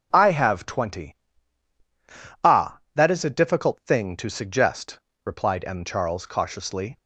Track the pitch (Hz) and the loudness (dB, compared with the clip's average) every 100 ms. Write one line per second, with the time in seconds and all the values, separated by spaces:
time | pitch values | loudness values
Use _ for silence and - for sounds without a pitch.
0 | _ 175 202 151 123 95 - - 110 95 | _ 4 4 4 2 0 -4 -4 -4 -6
1 | 71 _ _ _ _ _ _ _ _ _ | -14 _ _ _ _ _ _ _ _ _
2 | _ - - - 175 120 76 - _ - | _ -20 -20 2 4 4 2 -10 _ 2
3 | 160 175 156 131 165 170 151 - - 131 | 4 4 -2 0 0 2 0 -4 0 0
4 | 98 87 107 - 98 120 110 - - - | 0 -6 -8 -8 -4 2 2 0 -14 -18
5 | _ _ - - 107 92 - 92 85 101 | _ _ -12 -2 -2 -2 -6 -8 -6 -4
6 | 87 87 - - 87 - - 95 101 143 | -2 -4 -4 -4 -4 -6 -8 -6 -8 -10